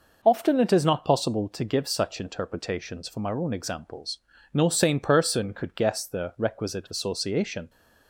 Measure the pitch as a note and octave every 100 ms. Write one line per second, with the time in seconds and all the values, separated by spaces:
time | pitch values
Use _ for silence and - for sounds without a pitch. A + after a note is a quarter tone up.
0 | _ _ A3+ A#3 - C4+ A#3 F#3 D3+ D#3
1 | - - - G#2+ G2+ - A#2 C3 C#3+ -
2 | G2 - F#2 - F#2+ F2 - F2+ - F2
3 | - - G2+ A#2+ F3 F#2+ - E2+ D#2 -
4 | - - _ _ _ C#3+ E3 - E3 C#3+
5 | - D3 D#3+ B2+ G2+ G2+ A#2+ - A2 -
6 | - F#2+ F2 - A2 - G2+ G2 F2 -
7 | G2 F#2 G2 A2+ G#3+ - E2 _ _ _